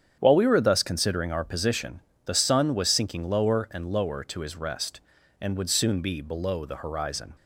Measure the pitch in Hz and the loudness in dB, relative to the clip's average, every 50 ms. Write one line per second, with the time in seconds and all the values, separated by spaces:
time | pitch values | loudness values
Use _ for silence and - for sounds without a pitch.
0 | _ _ _ _ - 131 143 170 220 262 240 175 110 107 95 - - - 92 80 | _ _ _ _ 6 6 8 8 6 6 4 6 6 4 4 4 2 -2 -2 0
1 | - 104 90 87 85 85 82 82 82 - - 82 92 117 117 - - 60 - - | 0 0 0 -2 -2 -2 -2 -4 -4 -4 -4 0 0 0 0 0 -6 -8 -14 -16
2 | _ _ _ _ _ - 92 - - - 131 131 147 151 135 101 92 - - - | _ _ _ _ _ -2 -2 0 2 4 4 4 4 2 0 0 0 2 2 0
3 | 110 98 - 85 85 85 101 104 107 110 113 113 110 - - 90 85 87 98 104 | 0 -2 -4 -6 -4 0 0 2 2 4 2 2 0 -4 -8 -8 -6 -2 -2 -2
4 | 101 82 71 69 69 - - 90 78 76 80 82 80 80 - - - - - - | -2 -2 -4 -8 -10 -10 -8 -8 -8 -8 -8 -8 -6 -6 -6 -6 -8 -8 -8 -16
5 | _ _ _ _ _ _ _ _ - 101 98 95 95 90 - - 117 113 104 90 | _ _ _ _ _ _ _ _ -6 -4 -2 -2 -2 -2 0 0 2 2 0 0
6 | 85 95 90 76 71 76 82 82 90 95 92 82 76 69 71 - - 80 78 78 | -2 -4 -4 -6 -6 -8 -6 -4 -2 -4 -4 -4 -6 -8 -10 -10 -8 -6 -6 -4
7 | 76 73 69 - 58 - 80 _ _ | -4 -4 -6 -8 -12 -12 -18 _ _